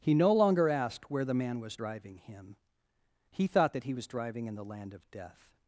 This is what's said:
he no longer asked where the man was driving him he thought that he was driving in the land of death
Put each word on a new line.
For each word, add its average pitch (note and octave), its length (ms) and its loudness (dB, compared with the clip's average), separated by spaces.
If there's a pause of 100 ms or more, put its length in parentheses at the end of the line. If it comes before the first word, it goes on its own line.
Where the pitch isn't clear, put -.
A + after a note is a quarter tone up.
he D3+ 140 4
no F3+ 180 6
longer G3 340 6
asked C#3 440 -2
where C#3 120 0
the C3 120 0
man B2 240 0
was A2 180 -10
driving G#2 440 -10
him G2 360 -16 (760)
he F#3+ 180 -2
thought E3 260 2
that B2+ 120 -6
he C3+ 100 -6
was B2 160 -8
driving A#2 400 -6
in G#2 80 -8
the G#2 80 -12
land G2+ 280 -12
of F#2+ 200 -20
death - 420 -16 (140)